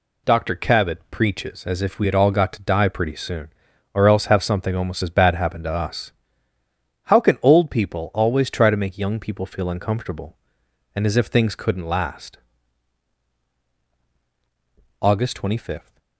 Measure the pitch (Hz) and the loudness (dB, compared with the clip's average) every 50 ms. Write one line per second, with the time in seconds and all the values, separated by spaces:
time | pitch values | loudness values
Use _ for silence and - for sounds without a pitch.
0 | _ _ _ _ _ - 120 117 - - 98 - - - 123 110 101 87 82 - | _ _ _ _ _ 2 2 2 2 -4 -8 -6 0 2 2 2 2 0 -4 -8
1 | _ _ - - 113 107 95 - - - - - - 92 92 87 98 95 - - | _ _ -4 -2 -2 -2 -2 -6 -12 -14 -14 -12 -8 -6 -4 -4 -4 -6 -4 -2
2 | 104 95 92 95 98 101 98 104 95 92 - - - - 95 98 104 95 - - | -2 0 2 2 2 2 4 2 0 -2 -2 -8 -4 -2 0 2 2 0 0 -4
3 | 87 78 71 - - - 90 80 73 78 _ _ _ _ _ _ _ _ _ 101 | -6 -6 -6 -12 -10 -8 -8 -8 -8 -12 _ _ _ _ _ _ _ _ _ 4
4 | 98 107 107 107 - - 107 101 - - 107 95 - 98 92 92 92 92 92 - | 6 6 6 4 4 2 2 2 2 -2 -4 -2 -2 -4 -4 -2 -4 -4 -4 -6
5 | 92 85 - 101 92 90 85 85 90 82 82 80 80 82 80 87 82 76 - - | -6 0 2 4 4 4 2 0 -4 -4 -4 -6 -8 -6 -4 -4 -6 -6 -10 -14
6 | - - _ _ _ _ _ _ _ _ _ _ _ _ _ _ _ _ _ _ | -18 -18 _ _ _ _ _ _ _ _ _ _ _ _ _ _ _ _ _ _
7 | _ - 196 240 - - 139 - - 135 151 175 170 143 - 120 101 - - 82 | _ 2 2 4 4 2 0 4 6 6 6 6 4 2 -2 -2 -2 -2 -4 -8
8 | 80 - - 107 110 117 127 135 135 - - - 117 107 107 101 98 95 - 101 | -8 -6 -2 0 0 2 2 0 -2 -2 2 4 4 4 4 2 -2 -6 -4 -4
9 | 101 98 107 110 - - 101 - 95 - - - 92 87 87 87 - - 110 117 | -4 -4 -4 -4 -6 -8 -6 -6 -8 -8 -6 -6 -6 -4 -4 -6 -4 -4 -6 -4
10 | - - 85 73 71 73 _ _ _ _ _ _ _ _ _ _ _ _ _ 101 | -6 -8 -10 -10 -12 -14 _ _ _ _ _ _ _ _ _ _ _ _ _ -2
11 | 107 107 101 120 117 - - 120 113 110 - - - 117 95 90 85 82 82 92 | -2 0 0 0 -2 2 0 0 0 0 -4 -4 -4 -4 -4 -4 -6 -4 -2 -2
12 | 87 69 - - - - - _ _ _ _ _ _ _ _ _ _ _ _ _ | -4 -4 -8 -14 -20 -20 -20 _ _ _ _ _ _ _ _ _ _ _ _ _
13 | _ _ _ _ _ _ _ _ _ _ _ _ _ _ _ _ _ _ _ _ | _ _ _ _ _ _ _ _ _ _ _ _ _ _ _ _ _ _ _ _
14 | _ _ _ _ _ _ _ _ _ _ _ _ _ _ _ _ _ _ _ _ | _ _ _ _ _ _ _ _ _ _ _ _ _ _ _ _ _ _ _ _
15 | - 101 104 98 120 - - - - 98 107 117 - - 78 73 _ _ _ _ | 2 2 2 2 -2 -6 -6 -6 -4 -4 -4 -4 -6 -8 -10 -10 _ _ _ _
16 | _ _ _ | _ _ _